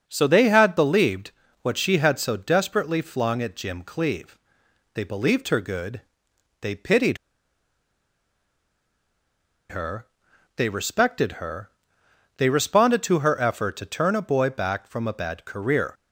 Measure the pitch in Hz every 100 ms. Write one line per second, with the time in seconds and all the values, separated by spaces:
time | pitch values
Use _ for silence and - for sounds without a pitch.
0 | _ - 143 180 247 214 214 170 143 190
1 | 143 95 101 _ _ _ 127 117 - 185
2 | 151 - - 107 - 175 185 214 151 165
3 | - 131 113 120 117 - 98 87 87 -
4 | 160 87 - _ _ _ _ _ _ -
5 | 101 101 135 247 - 127 95 92 92 117
6 | _ _ _ _ _ _ 104 101 - 220
7 | 233 117 _ _ _ _ _ _ _ _
8 | _ _ _ _ _ _ _ _ _ _
9 | _ _ _ _ _ _ _ 98 82 107
10 | - _ _ _ _ - 117 98 - -
11 | 247 - 107 - 85 82 107 _ _ _
12 | _ _ _ - 135 143 - 202 240 240
13 | - 170 151 143 120 - 101 - 98 -
14 | 175 214 185 135 131 131 95 98 _ 120
15 | 113 - 85 82 - 101 104 143 73 -
16 | _